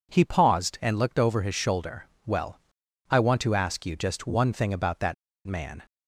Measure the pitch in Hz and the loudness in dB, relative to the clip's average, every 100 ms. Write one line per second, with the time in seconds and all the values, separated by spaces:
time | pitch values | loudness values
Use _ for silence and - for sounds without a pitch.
0 | _ 180 170 - 156 90 95 - 120 107 | _ 2 4 4 4 4 -2 -4 -2 0
1 | 123 - 117 110 98 - - 92 80 - | 0 2 2 2 -2 -2 -2 -2 -4 -14
2 | - _ - 95 - - _ _ _ _ | -18 _ -4 -2 -4 -12 _ _ _ _
3 | _ 135 117 127 120 104 92 - 90 80 | _ 2 4 2 0 0 0 -4 -8 -4
4 | 95 - - 110 127 107 107 95 92 87 | -4 -4 -4 0 0 0 -2 0 -2 -2
5 | 90 - _ _ 98 92 73 76 - _ | -4 -4 _ _ -8 -8 -8 -14 -20 _